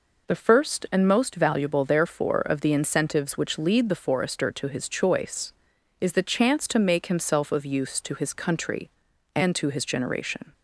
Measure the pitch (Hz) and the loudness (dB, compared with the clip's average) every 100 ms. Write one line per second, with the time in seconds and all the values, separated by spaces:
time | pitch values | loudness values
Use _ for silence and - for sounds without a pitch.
0 | _ _ - 175 - 233 311 - - 190 | _ _ -6 0 6 6 6 -6 -2 2
1 | 190 202 269 175 156 151 143 147 135 151 | 4 4 2 0 2 2 0 0 2 2
2 | 170 - - - - 151 151 143 151 160 | 2 -2 0 0 0 0 2 2 2 0
3 | 156 151 139 - 147 - 160 226 233 175 | 2 0 -2 -4 -4 -2 2 2 2 -2
4 | - 127 - - 120 - 139 135 - - | -2 -2 -2 -4 -4 -4 -6 -6 -8 -2
5 | 190 170 - - - _ _ _ _ _ | 2 2 -2 -8 -10 _ _ _ _ _
6 | 185 - 185 - 240 302 - 233 190 175 | -2 -2 -2 2 2 2 0 2 2 2
7 | - 170 - 151 147 147 143 135 131 - | 0 -4 0 0 0 -2 -2 -4 -2 -6
8 | - - 147 - - 165 - - - _ | -8 -6 -6 -4 -2 -2 -2 -6 -10 _
9 | _ _ _ 143 180 175 147 135 - 135 | _ _ _ 0 0 0 -2 -2 -4 -2
10 | 123 - - - - _ | -2 -4 -6 -10 -12 _